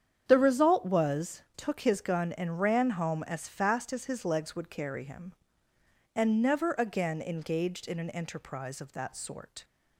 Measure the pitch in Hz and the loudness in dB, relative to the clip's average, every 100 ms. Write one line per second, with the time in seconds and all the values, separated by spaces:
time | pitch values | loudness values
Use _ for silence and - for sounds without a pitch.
0 | _ _ - 254 269 247 311 370 185 185 | _ _ 6 8 8 6 6 6 4 2
1 | 147 143 175 - _ - - 294 254 196 | 2 0 -4 -10 _ -8 -6 0 0 0
2 | - 175 170 - 175 165 208 233 254 180 | 0 -2 -2 -4 -4 0 2 4 2 0
3 | 165 160 - 160 - - 196 240 - 254 | -2 -2 -4 -8 -10 0 2 2 -2 -8
4 | - 247 180 156 156 - 170 - 143 131 | -6 -4 -2 -2 -2 -10 -10 -8 -8 -8
5 | 135 - 175 - _ _ _ _ _ _ | -10 -14 -16 -18 _ _ _ _ _ _
6 | _ - 220 220 247 294 339 294 226 196 | _ 0 4 4 4 2 2 0 0 0
7 | 170 160 - 165 151 160 180 180 - 165 | -2 -2 -4 -6 -2 0 0 -4 -8 -6
8 | 165 175 160 - - 135 131 131 135 - | -6 -6 -8 -10 -10 -8 -8 -10 -10 -8
9 | 131 - - - - - - _ _ | -8 -8 -10 -12 -14 -20 -20 _ _